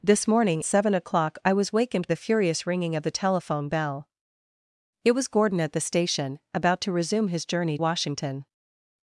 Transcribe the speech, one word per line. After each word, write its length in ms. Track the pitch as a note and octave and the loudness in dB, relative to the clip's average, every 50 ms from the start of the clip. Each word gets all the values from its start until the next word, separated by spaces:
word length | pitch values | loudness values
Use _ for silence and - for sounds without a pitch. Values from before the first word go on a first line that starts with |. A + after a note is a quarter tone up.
| - | 4
This 240 | F3 G#3 - - | 4 2 4 4
morning 380 | - G#3+ A#3 A#3 G3 E3 D#3+ - | 2 2 4 4 2 0 0 -2
seven 300 | - - G3+ G#3 A3 G3+ | 2 2 2 2 4 0
o'clock 440 | F3+ - - - F3 D#3 D#3 _ - _ | 0 -2 0 0 0 0 0 _ -2 _
I 80 | F#3+ | 0
was 180 | G3 G3+ G3+ - | 2 2 0 0
wakened 380 | - A3 B3 B3 - F#3 F3 | 0 -2 0 0 -2 -4 -2
the 120 | - E3 | -2 -4
furious 480 | - - - A3 A3 G3+ E3+ D#3+ - - | -4 0 0 2 2 2 0 0 -2 -2
ringing 280 | F3 F3+ F3+ F3 E3 D#3+ | -2 -2 -2 -2 -2 -2
of 100 | D#3 D3+ | -2 -4
the 140 | D#3+ - | -4 -6
telephone 520 | - - F#3+ F#3+ F3 - - D#3+ D3 D3 C#3+ | -2 -2 0 0 -2 -2 -2 -4 -4 -2 -4
bell. 360 | E3 D#3+ D#3 D3 C#3 C#3 D3 _ _ _ _ _ _ _ _ _ _ _ _ _ _ _ _ _ _ _ | -2 -2 -2 -4 -6 -8 -12 _ _ _ _ _ _ _ _ _ _ _ _ _ _ _ _ _ _ _
It 100 | _ A3+ | _ 2
was 160 | A#3+ C4+ B3+ | 2 2 0
Gordon 340 | - - G#3+ G#3+ G#3+ F#3+ F3 | 0 2 2 2 4 2 0
at 100 | D#3+ D3 | 0 0
the 80 | - D#3+ | -2 -4
station, 600 | - - - F3 E3+ E3+ - - C#3+ C3+ C3+ - _ _ - | -4 0 0 0 0 0 -2 -4 -4 -6 -6 -10 _ _ -6
about 280 | E3+ D#3+ F3 F3+ F3+ | 0 2 2 0 0
to 100 | - G#3 | -2 -2
resume 380 | F3 F3 E3+ D#3+ G#3 A3 A3 F#3+ | 0 0 0 0 0 0 0 0
his 160 | F3 E3 - | -2 -4 -4
journey 320 | - F3 F3 F3 D#3+ D3+ | -2 -2 -2 0 -2 -2
Washington. 680 | D3 E3 D#3+ E3 - - D3 C#3+ - - C#3 C3+ C#3 C#3+ _ _ _ _ _ _ _ _ _ _ _ _ | 0 0 -2 0 -2 -4 -4 -4 -4 -6 -6 -6 -8 -12 _ _ _ _ _ _ _ _ _ _ _ _